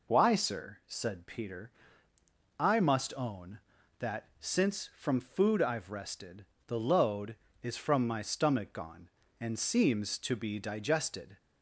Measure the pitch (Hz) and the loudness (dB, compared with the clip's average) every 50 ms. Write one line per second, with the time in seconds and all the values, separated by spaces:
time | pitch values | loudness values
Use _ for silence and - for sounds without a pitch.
0 | _ _ 113 127 180 240 220 - - - 104 - - 101 101 - _ _ - - | _ _ 4 6 6 6 4 2 0 -4 -4 -6 -8 -12 -18 -20 _ _ -10 -6
1 | - 113 98 87 87 - - - 110 95 92 90 107 - _ _ - - - _ | -6 -6 -6 -6 -14 -12 -10 -8 -8 -8 -8 -12 -14 -16 _ _ -20 -20 -20 _
2 | _ _ _ - _ _ _ _ _ _ _ - 147 185 214 226 190 151 165 147 | _ _ _ -20 _ _ _ _ _ _ _ 0 2 2 4 4 6 4 4 4
3 | - - - 135 127 113 101 92 87 90 107 117 _ _ _ _ _ _ _ _ | 2 -6 -6 -4 -6 -6 -6 -8 -12 -14 -16 -16 _ _ _ _ _ _ _ _
4 | 123 113 107 113 - _ _ _ - - - 180 190 202 196 - - - _ - | -6 -4 -4 -6 -8 _ _ _ -6 -2 2 2 2 2 0 -4 -10 -12 _ -6
5 | - 143 131 127 127 - - - 196 214 220 190 156 123 120 113 90 92 101 101 | -2 0 0 0 0 -2 2 4 4 4 4 2 2 0 0 -4 -6 -8 -10 -8
6 | 95 - - - 101 90 90 98 98 _ _ _ _ - 120 117 113 127 175 185 | -8 -10 -10 -10 -12 -16 -16 -18 -20 _ _ _ _ -4 -4 -2 2 4 4 4
7 | 139 110 104 101 104 107 110 _ _ _ _ _ - - - - - - 147 131 | 4 4 2 -2 -6 -8 -12 _ _ _ _ _ -8 -8 -8 -6 0 2 4 4
8 | 123 117 113 110 104 - - - 160 151 139 117 101 - _ - 82 80 80 82 | 4 2 0 -4 -4 -6 -2 2 2 4 4 2 0 -4 _ -10 -10 -10 -12 -18
9 | 87 - _ _ _ _ _ _ 117 120 113 107 - - - 240 233 151 113 104 | -20 -20 _ _ _ _ _ _ -6 -4 -2 -2 -2 2 2 4 4 4 4 2
10 | 104 - - - - - 127 104 117 107 104 107 98 107 104 110 104 127 156 160 | 0 -4 -6 -6 -2 -4 -4 -2 -2 -4 -4 -4 -4 -6 -6 -6 0 0 0 0
11 | 147 - - 92 69 - 104 _ _ _ _ _ | 0 -4 -6 -8 -14 -14 -20 _ _ _ _ _